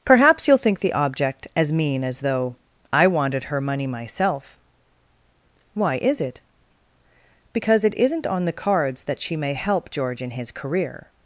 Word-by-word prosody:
Perhaps 290 +5 +7
you'll 275 -1 +8
think 220 -7 +1
the 190 - 0
object 135 -1 -1
as 160 -2 +2
mean 145 -5 0
as 130 0 -2
though 130 -3 -2 0.4
I 165 +5 +7
wanted 135 -7 0
her 140 -1 -3
money 140 0 -3
myself." 135 - -3 1.2
"Why 200 -10 0
is 270 - +1
it?" - - -6 1.1
"Because 220 -2 +3
it 215 -1 +3
isn't 300 +5 +1
on 185 -2 -1
the 170 - 0
cards 155 -10 0
that 145 - -5
she 165 - -2
may 140 -2 -3
help 185 +6 -2
George 125 -3 -4
in 125 -1 -7
his 120 -1 -6
career. 170 +8 -5
150 Hz, 165 wpm, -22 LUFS, 135-195 Hz, 1.2 s, you'll